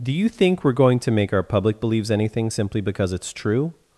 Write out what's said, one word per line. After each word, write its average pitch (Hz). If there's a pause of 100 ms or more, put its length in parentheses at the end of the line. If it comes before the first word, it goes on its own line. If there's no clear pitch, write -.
"Do 123
you 190
think 185
we're 143
going 127
to 131
make 104
our 95
public 104
believes 113
anything 110
simply 107
because 95
it's -
true? 135 (240)